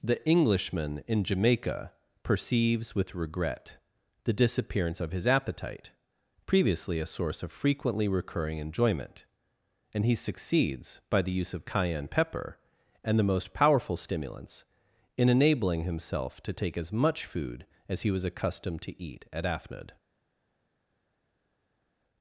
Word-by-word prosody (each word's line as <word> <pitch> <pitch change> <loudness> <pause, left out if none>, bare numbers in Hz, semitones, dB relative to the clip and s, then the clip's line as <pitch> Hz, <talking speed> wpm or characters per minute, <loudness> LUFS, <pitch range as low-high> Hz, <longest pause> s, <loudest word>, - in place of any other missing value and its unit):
The 120 +6 0
Englishman 95 - +3
in 110 -3 +1
Jamaica 110 +5 +1 0.3
perceives 115 -1 +1
with 95 -2 -1
regret 85 0 -4 0.5
the 115 - +1
disappearance 105 -7 +1
of 85 -3 -4
his 90 +2 -3
appetite, 135 +1 0 0.6
previously 145 - +3
a 80 - -3
source - - -3
of - - -6
frequently 130 -7 0
recurring 85 -4 -2
enjoyment; 80 +4 -1 0.7
and 105 -1 0
he 120 +1 +4
succeeds, 65 - +1
by 100 - +5
the 95 0 -4
use 90 0 -1
of 90 - -7
cayenne 85 -7 -1
pepper, - - -1 0.5
and 110 0 +3
the 100 -2 +4
most 95 0 0
powerful 145 -11 +4
stimulants, 75 -5 -6 0.5
in 125 0 +5
enabling 125 - +4
himself 85 -6 -3
to - - -5
take - - -3
as 85 0 -6
much 155 +9 +2
food 65 -8 -7 0.2
as - - -2
he - - +1
was 95 -1 -1
accustomed 85 -2 -3
to - - -9
eat - - -12
at - - -5
afnud. - - -5
95 Hz, 130 wpm, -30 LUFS, 85-120 Hz, 0.7 s, by